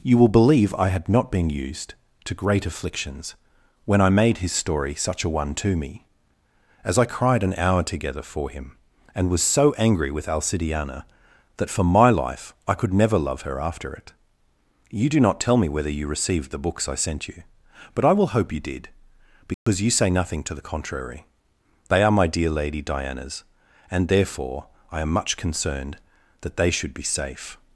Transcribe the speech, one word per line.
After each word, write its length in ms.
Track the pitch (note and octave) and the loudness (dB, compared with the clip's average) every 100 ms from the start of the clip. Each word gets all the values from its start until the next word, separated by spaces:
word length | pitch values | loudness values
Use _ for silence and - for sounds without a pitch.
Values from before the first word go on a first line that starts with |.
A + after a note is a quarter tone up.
You 140 | B2+ A#2+ | 4 6
will 120 | A#2+ | 8
believe 440 | A2+ A#2 D3+ G2+ - | 8 6 6 4 2
I 100 | F#2+ | 0
had 180 | F#2+ F2+ | 0 2
not 240 | A#2 - | 2 2
been 200 | F#2+ E2 | -2 0
used 420 | C#2+ C2+ D2+ - - _ _ | -2 -8 -10 -14 -18 _ _
to 80 | - | -12
great 320 | F2 F#2+ G2+ | -4 0 0
afflictions 720 | G2 - F2 - - C#2 - - _ _ _ _ | -2 -8 -8 -8 -10 -12 -14 -18 _ _ _ _
when 160 | - G2+ | 2 4
I 80 | F#2+ | 6
made 300 | G2 A2+ G2 | 6 4 2
his 120 | F2 | -4
story 440 | - - D2+ C#2 | -4 -2 -2 -4
such 280 | D2 - E2+ | -4 -6 -4
a 60 | E2+ | -4
one 240 | D#2+ D2 | -2 -4
to 220 | D2 G#2 F2 | -4 -2 -2
me, 300 | C#2 G#2 _ _ _ _ _ _ _ _ | -4 -12 _ _ _ _ _ _ _ _
as 140 | - F2+ | -2 0
I 80 | |
cried 380 | A#2+ - B2+ A#2+ | 0 0 0 2
an 100 | F#2+ | 0
hour 280 | F#2 F2+ F#2 | 0 2 2
together 400 | D#2+ D2+ C#2+ C#2 | 0 -6 -6 -8
for 260 | - D#2 C#2 | -8 -8 -8
him, 280 | C#2 C2+ _ _ _ _ | -10 -14 _ _ _ _
and 160 | - F2+ | -2 0
was 140 | F2 | 2
so 320 | - - D3 C#3 | 2 4 2 4
angry 320 | A2+ F#2+ C#2 | 2 2 0
with 180 | D2+ D#2 | -4 -4
Alcidiana 800 | D#2 - F#2 E2 D#2 C#2+ C2+ - _ _ _ _ - | -4 -2 -4 -2 -4 -6 -10 -16 _ _ _ _ -8
that 120 | - | -6
for 140 | - | 0
my 260 | F2+ F#2+ B2 | 4 6 6
life 460 | F#2+ B1+ C2+ - _ - | 4 -2 -8 -16 _ -6
I 60 | |
could 180 | F#2+ A2+ | -2 0
never 280 | F#2+ A2 G2+ | 2 4 2
love 240 | C#2 C2 | -2 -6
her 180 | C#2+ C2+ | -8 -6
after 320 | D#2+ - C2 | -6 -8 -12
it. 200 | - - _ _ _ _ _ _ _ _ | -14 -20 _ _ _ _ _ _ _ _
You 180 | - C#3 | -2 0
do 120 | D3+ | 4
not 200 | A2 - | 4 2
tell 180 | - B2 | 2 4
me 120 | E2 | 2
whether 220 | D2 D2+ | 0 -2
you 160 | D2 D2 | -4 -4
received 420 | D2+ - F2+ C#2 | -4 -2 -2 -4
the 140 | D2 | -6
books 260 | E2 - - | -6 -4 -6
I 60 | |
sent 320 | C2+ - D2+ - | -4 -4 -6 -10
you, 160 | - - _ _ - - | -16 -20 _ _ -20 -8
but 120 | - | 0
I 80 | C3+ | 2
will 140 | G3+ F3 | 4 2
hope 240 | A2+ F2+ | 0 -2
you 80 | D2+ | -4
did, 300 | D2 C2 - - _ _ _ _ - | -6 -10 -14 -20 _ _ _ _ -10
because 360 | - - F#2+ | -4 -2 0
you 80 | A2 | 0
say 180 | - G2+ | 2 2
nothing 340 | F2+ F2 D#2+ | 2 -2 -8
to 100 | - | -8
the 120 | D2 - | -12 -8
contrary. 600 | D2+ - C2+ B1 B1 _ _ _ _ _ _ _ | -10 -8 -10 -10 -14 _ _ _ _ _ _ _
They 120 | F#2 | 4
are 100 | G#2 | 6
my 140 | G#2 | 4
dear 240 | F2 E2 E2 | 2 2 0
Lady 320 | D#2 D2 D2+ | 0 -4 -6
Diana's, 640 | C#2+ C#2+ C2+ C2 C2+ - _ _ _ _ _ | -6 -6 -6 -10 -12 -16 _ _ _ _ _
and 160 | F#2 F2 | -2 2
therefore 580 | G2 F#2 - C2 C2+ - _ _ | 2 2 -4 -8 -10 -12 _ _
I 100 | D#2+ | -4
am 80 | D#2 | 0
much 280 | E2 - - | -2 -2 -4
concerned 600 | F2 D#2 E2 C#2 C2+ D2 _ _ _ _ | -4 -4 -4 -6 -8 -14 _ _ _ _
that 160 | - - | -10 0
they 140 | F3+ | 0
should 240 | - D2+ | 0 -6
be 80 | C2+ | -8
safe. 580 | - - C#2 B1+ - - _ | -6 -6 -6 -10 -16 -18 _